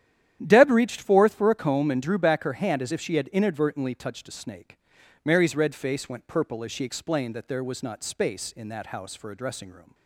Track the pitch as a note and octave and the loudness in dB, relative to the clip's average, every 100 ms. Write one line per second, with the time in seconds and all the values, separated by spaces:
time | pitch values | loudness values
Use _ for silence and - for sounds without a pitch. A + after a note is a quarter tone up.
0 | _ _ _ _ D#3+ G#3+ D4 A#3 A#3+ - | _ _ _ _ 6 8 8 6 2 -4
1 | - G3 G#3+ - G#3+ A3 D#3 C#3 D3 B2+ | 4 6 6 4 0 2 0 0 0 0
2 | C#3 G3+ E3 D#3 D3+ B2+ F3+ C#3+ B2+ D#3+ | 0 2 2 2 -2 -4 -2 -2 -4 -6
3 | - D#3+ C3+ F#3+ G#3 D3 D3+ - C3 A#2+ | -2 -2 0 0 0 2 0 0 -6 -6
4 | B2 A#2+ - - - F#2 - - _ _ | -10 -12 -18 -14 -14 -14 -18 -20 _ _
5 | _ _ D3 F3 E3+ C#3+ D3+ - C3+ C#3 | _ _ 0 2 2 2 -2 -2 -6 -6
6 | - A#2+ - E3+ D3 A2+ A2+ - C3 - | -8 -12 -4 -4 -2 -6 -10 -6 -8 -8
7 | - D#3 B2 A2+ - B2+ B2+ B2 C3 G#2 | -4 -4 -4 -8 -8 -6 -6 -8 -8 -8
8 | - - B2 F#2+ - - G#2+ A2 G2 G#2+ | -12 -4 -4 -4 -12 -12 -12 -10 -10 -12
9 | F#2+ - G#2+ G2+ B2+ - F#2+ F2 D#2+ _ | -12 -14 -14 -10 -10 -10 -16 -20 -20 _